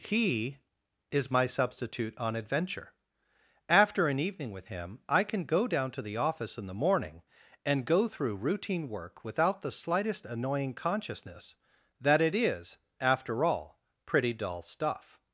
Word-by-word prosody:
He 140 - +1 0.5
is 140 -3 +1
my 130 0 +5
substitute 125 -3 -2
on 115 -2 -2
adventure. 140 - -3 0.8
After 205 -4 +7
an 140 -2 +1
evening 155 - -3
with 95 -2 -12
him 90 +7 -9
I 195 - +5
can 210 -3 -2
go 170 +9 +2
down 130 - 0
to - - -6
the 105 0 -7
office 155 +5 -1
in 105 -4 -8
the 95 - -9
morning 105 - +1 0.4
and 140 -3 +2
go 185 +8 +4
through 135 - -3
routine 165 - -2
work 90 0 -10
without 165 - +1
the - - -3
slightest 200 +4 -1
annoying 130 +2 -2
consciousness 205 +5 -4 0.5
that 145 +3 +6
it 160 +4 +4
is, 90 - 0 0.2
after 130 +1 +2
all, 75 - -1 0.3
pretty 120 -1 +3
dull 90 -6 -5
stuff. 85 - -4
135 Hz, 155 wpm, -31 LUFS, 115-175 Hz, 0.8 s, After